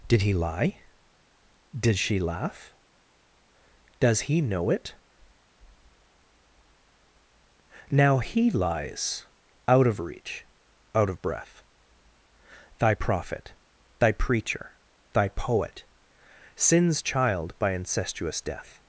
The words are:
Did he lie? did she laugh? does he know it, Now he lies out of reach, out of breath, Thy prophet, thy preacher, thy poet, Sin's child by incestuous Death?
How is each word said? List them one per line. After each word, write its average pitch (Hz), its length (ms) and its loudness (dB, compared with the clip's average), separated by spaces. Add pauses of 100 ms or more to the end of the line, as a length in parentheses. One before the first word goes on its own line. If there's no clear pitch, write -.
Did 113 160 4
he 101 100 2
lie? 87 440 -2 (1000)
did 110 200 2
she 101 220 0
laugh? 90 540 -6 (1300)
does 117 220 4
he 160 200 0
know 98 280 0
it, - 260 -2 (3000)
Now 139 260 4
he 226 300 0
lies 85 760 -4 (420)
out 127 180 6
of 113 140 0
reach, - 480 -10 (480)
out 107 140 4
of 92 120 -8
breath, 71 400 -6 (1160)
Thy 110 140 2
prophet, - 640 -4 (440)
thy 110 140 4
preacher, - 600 -2 (400)
thy 101 140 2
poet, - 580 -4 (680)
Sin's 170 460 2
child 98 560 -2
by 101 140 0
incestuous 90 720 -4
Death? - 360 -10 (100)